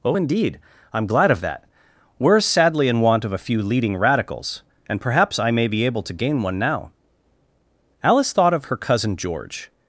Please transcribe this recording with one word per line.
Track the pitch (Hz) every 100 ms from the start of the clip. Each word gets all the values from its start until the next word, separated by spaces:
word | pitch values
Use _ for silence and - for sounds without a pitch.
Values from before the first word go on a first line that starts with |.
"Oh, | 120 185
indeed; | 151 196 151 - _ _ _
I'm | 110 104
glad | 120 190
of | 98
that. | 85 69 _ _ _ _ _ _
We're | 131 214
sadly | 208 180 165 156 135
in | 117
want | 113 113 107
of |
a | 95
few | - 113
leading | 101 123 113 92
Radicals, | 113 135 104 65 - - _ _ -
and | 104
perhaps | 127 135 202 -
I | 113
may | 117 117
be | 107 123
able | 113
to | 92
gain | 87 123 147
one | 95 95
now." | 123 139 - _ _ _ _ _ _ _ _ _ _ _
Alice | 151 247 269
thought | - 175
of | 165 -
her | 123
cousin | - 117 107 92
George | 90 80 50 - - _